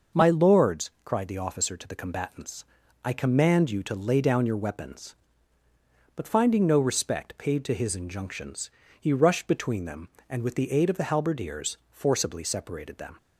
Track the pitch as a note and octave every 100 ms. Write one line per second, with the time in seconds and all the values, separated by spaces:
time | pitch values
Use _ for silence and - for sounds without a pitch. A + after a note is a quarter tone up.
0 | _ E3 E3 E3 F3 G3 A#2+ D#2+ - _
1 | - A2 F#2+ F#2+ F#2 F#2 - F2+ - -
2 | F#2 F2+ F#2 - - - - _ _ _
3 | B2+ B2+ C3 B2+ D#3+ E3+ D#3 G2+ F#2+ G2+
4 | G2+ C3+ C#3 B2 A#2 A2 G#2 - C#2 -
5 | - _ _ _ _ _ _ _ _ _
6 | _ - - A3 A#3+ A3 F3 D3+ C3 -
7 | - E2+ - - - C#3+ C3+ G#2+ A#2 F#2+
8 | F2+ G2 F#2 - C#2 - - _ _ _
9 | D#3 C3+ D#3+ F3+ - E3 - G#2+ E2+ D2+
10 | E2 _ _ B2+ A#2+ B2+ C3 C#3 E3+ F3+
11 | D3+ D3+ D#3 D3 E2+ D2 - - _ _
12 | C#3+ C3 F2 E2+ E2 G2+ - E2 - -
13 | C#2+ C#2 _